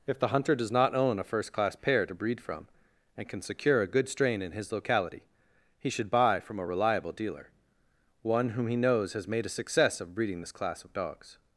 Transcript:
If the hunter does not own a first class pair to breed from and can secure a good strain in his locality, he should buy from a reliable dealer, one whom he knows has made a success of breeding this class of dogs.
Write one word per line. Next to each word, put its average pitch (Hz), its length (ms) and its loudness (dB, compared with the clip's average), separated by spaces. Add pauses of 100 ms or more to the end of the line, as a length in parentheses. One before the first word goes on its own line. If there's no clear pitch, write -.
If 135 120 -2
the 123 100 2
hunter 139 260 4
does 117 160 -2
not 123 240 4
own 131 240 4
a 95 40 -4
first - 300 -4
class 101 220 0
pair 123 300 2
to 90 100 -10
breed 110 260 -2
from 80 260 -10 (480)
and 117 140 -10
can 101 120 -8
secure 123 400 2
a 98 60 0
good 131 220 2
strain 120 320 0
in 90 100 -6
his 104 200 -8
locality, 104 520 0 (540)
he - 120 -4
should 110 200 -4
buy 117 300 4
from 104 200 -8
a 92 60 -4
reliable 90 480 0
dealer, 80 380 -8 (720)
one 117 280 2
whom 113 180 -2
he 120 80 0
knows 120 380 2
has 95 140 -6
made 110 180 -2
a 92 40 -6
success - 500 0
of 90 140 -10
breeding 98 280 -4
this 85 120 -12
class 87 320 -8
of - 100 -20
dogs. - 440 -8 (180)